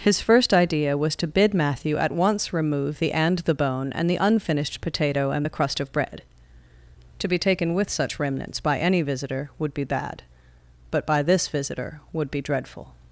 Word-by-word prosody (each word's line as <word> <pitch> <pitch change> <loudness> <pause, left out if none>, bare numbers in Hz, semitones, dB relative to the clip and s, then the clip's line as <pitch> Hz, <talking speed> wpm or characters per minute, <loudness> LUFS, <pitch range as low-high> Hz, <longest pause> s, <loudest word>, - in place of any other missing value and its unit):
His 205 -2 +4
first 240 +2 +5
idea 155 -6 +3
was 155 +1 0
to 170 - -1
bid 200 +6 +4
Matthew 150 -3 0
at 155 0 0
once 205 +2 +1
remove 150 -2 -1
the 160 -3 +1
and 160 +3 +2
the 165 -1 +1
bone, 135 -2 -2
and 170 +5 -1
the 180 - +2
unfinished 175 -9 +1
potato 140 -4 -1
and 145 +1 -1
the 155 - -1
crust 140 -2 -1
of 140 -1 -5
bread. - - -3 1.0
To - - -2
be 180 -1 +1
taken 180 -3 +1
with 200 +1 0
such - - -2
remnants 140 -2 -3
by 145 -3 +1
any 175 +3 +3
visitor 140 -1 -4
would 150 -2 -4
be 140 - -3
bad, - - -5 0.7
but - - -1
by 150 -1 +3
this 180 +3 +3
visitor 140 0 -5
would 155 -4 -3
be 145 -1 -4
dreadful. 135 -2 -5
150 Hz, 190 wpm, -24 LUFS, 140-175 Hz, 1.0 s, first